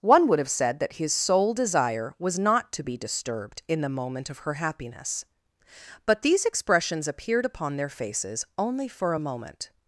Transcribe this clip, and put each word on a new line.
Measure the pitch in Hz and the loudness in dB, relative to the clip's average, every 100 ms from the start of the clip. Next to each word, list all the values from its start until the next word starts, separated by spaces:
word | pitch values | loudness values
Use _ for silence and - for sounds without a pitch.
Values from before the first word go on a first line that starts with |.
One | 196 311 320 | 8 8 8
would | 156 | 4
have | 131 | 2
said | - 123 139 | 0 0 0
that | - | -4
his | - 156 | -4 -2
sole | - - 190 202 | -2 4 4 4
desire | 233 240 170 123 113 117 - | 0 2 2 2 -2 -6 -4
was | 175 175 | -4 0
not | 202 233 - | 2 2 0
to | - | -8
be | 139 120 | -6 -6
disturbed | 104 - - 113 104 - - | -6 -6 -4 -6 -8 -14 -4
in | 160 | -2
the | 143 | 0
moment | 135 127 127 135 | -2 -4 -6 -10
of | 139 | -8
her | - 147 | -6 -4
happiness. | 160 - 120 117 - - - _ _ _ _ - - - - | -4 -6 -12 -10 -8 -8 -10 _ _ _ _ -20 -20 -6 0
But | 214 | 2
these | 285 381 466 | 4 4 2
expressions | - - 175 - 160 147 | -2 2 2 2 -4 -4
appeared | - - 233 254 | -6 -2 0 0
upon | - 151 143 | -4 -4 -2
their | 143 | -6
faces | - 110 104 95 110 - - | -4 -6 -4 -6 -8 -8 -4
only | 214 262 269 | -2 -2 -6
for | - 180 | -2 -2
a | 160 | 0
moment. | 151 123 110 - - _ | -2 -6 -10 -12 -14 _